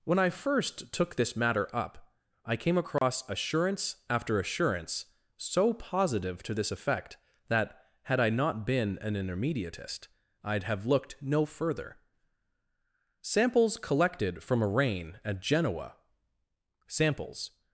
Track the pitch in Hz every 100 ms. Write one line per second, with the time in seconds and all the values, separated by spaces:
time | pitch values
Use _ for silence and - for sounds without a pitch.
0 | - 185 185 - 277 277 - - - -
1 | 175 - 117 113 117 110 98 120 90 -
2 | - _ _ _ - 117 170 180 170 147
3 | 131 - - 98 - 156 185 202 - -
4 | - 120 - 107 90 - 165 90 80 -
5 | - _ _ _ - 175 220 233 - 185
6 | 185 110 92 90 - 110 101 98 - 110
7 | - - _ _ _ 113 107 - _ _
8 | - 131 113 113 151 110 104 131 104 95
9 | 107 104 95 90 135 147 85 - - -
10 | - _ _ _ 104 107 98 104 110 139
11 | - - 135 147 151 - 165 143 - -
12 | _ _ _ _ _ _ _ _ _ _
13 | _ _ - 202 240 240 226 - - 143
14 | 180 - 175 85 - 123 107 110 139 92
15 | 82 92 110 98 - 151 147 80 64 -
16 | _ _ _ _ _ _ _ _ _ -
17 | 156 - 80 - - _ _